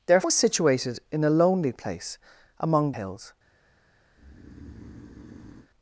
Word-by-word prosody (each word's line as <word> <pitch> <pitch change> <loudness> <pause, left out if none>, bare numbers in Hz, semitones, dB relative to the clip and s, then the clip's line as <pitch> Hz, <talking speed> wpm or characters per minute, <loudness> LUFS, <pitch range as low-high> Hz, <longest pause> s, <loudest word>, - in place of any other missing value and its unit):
Their 180 +1 +6
was 335 - +2
situated 135 - +2
in 155 0 -2
a 150 - +3
lonely 170 -3 +2
place, 100 -6 -10 0.4
among 150 -3 0
hills. 95 -5 -12
150 Hz, 95 wpm, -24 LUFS, 125-175 Hz, 0.4 s, Their